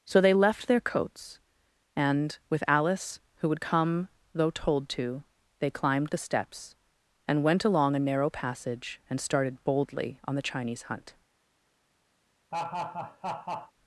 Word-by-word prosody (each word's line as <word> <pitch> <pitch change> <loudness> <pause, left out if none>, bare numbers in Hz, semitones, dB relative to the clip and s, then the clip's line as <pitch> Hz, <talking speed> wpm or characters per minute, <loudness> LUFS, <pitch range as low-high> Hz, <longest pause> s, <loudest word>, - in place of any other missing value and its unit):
So 195 - +7
they 190 0 +8
left 205 +5 +5
their 245 -2 +5
coats, - - -3 0.6
and, 145 +1 +1
with 155 -2 0
Alice, 165 +6 +3 0.2
who 165 - 0
would 155 +1 -1
come 170 +2 +1 0.2
though 160 -1 +2
told 145 -4 -1
to 130 +1 -4 0.4
they 145 - +1
climbed 140 +1 +1
the 175 - -1
steps, 65 - -4 0.5
and 145 +1 +3
went 170 +7 +4
along 145 -9 +5
a - - +2
narrow 140 +1 +2
passage 125 -3 -6
and 130 - -3
started 135 -3 0
boldly 140 -2 -1
on - - -3
the 140 - -1
Chinese 120 -3 -4
hunt. - - -10
145 Hz, 135 wpm, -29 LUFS, 135-165 Hz, 0.6 s, they